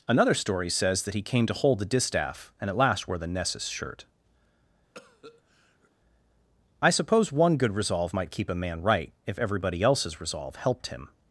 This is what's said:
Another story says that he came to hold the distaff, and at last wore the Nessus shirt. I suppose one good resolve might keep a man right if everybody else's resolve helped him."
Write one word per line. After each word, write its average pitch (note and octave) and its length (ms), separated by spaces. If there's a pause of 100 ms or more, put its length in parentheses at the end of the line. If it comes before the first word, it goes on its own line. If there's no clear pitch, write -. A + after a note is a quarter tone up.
Another F#3+ 260
story F2+ 360
says F#2+ 340
that G2+ 100
he G#2 80
came A#2 240
to G#2+ 80
hold B2 280
the G2+ 60
distaff, F2+ 760
and G2+ 100
at F#2+ 60
last A#2+ 320
wore F2+ 120
the E2+ 80
Nessus F2+ 400
shirt. - 380 (2750)
I D#3 80
suppose G#3 420
one D#3+ 240
good A#2+ 200
resolve F2 380
might F#2 200
keep G#2 160
a F2+ 80
man F2 260
right F#2 300 (140)
if G#2 120
everybody F#2+ 440
else's A2 380
resolve D2+ 360
helped - 320
him." - 240 (180)